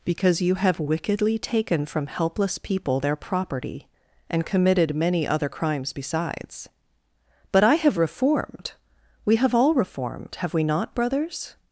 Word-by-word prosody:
"Because 175 0 +2
you 180 +1 +2
have 185 -2 +1
wickedly 205 +8 0
taken 215 - 0
from 150 -1 -4
helpless 175 +5 -1
people 175 -10 -2
their 145 +2 0
property, 180 -6 -5 0.4
and 165 -1 0
committed 185 -5 +3
many 165 0 +1
other 150 -2 0
crimes 145 -4 -3
besides." 160 +5 -6 0.8
"But 195 0 +6
I 225 +7 +7
have 305 - +3
reformed! 255 - 0 0.5
We 220 - +5
have 250 +2 +2
all 255 +7 +5
reformed 160 - -3
have 175 - -5
we 160 -2 +2
not, 155 +2 -1
brothers?" 270 +7 -2
175 Hz, 145 wpm, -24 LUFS, 155-210 Hz, 0.8 s, I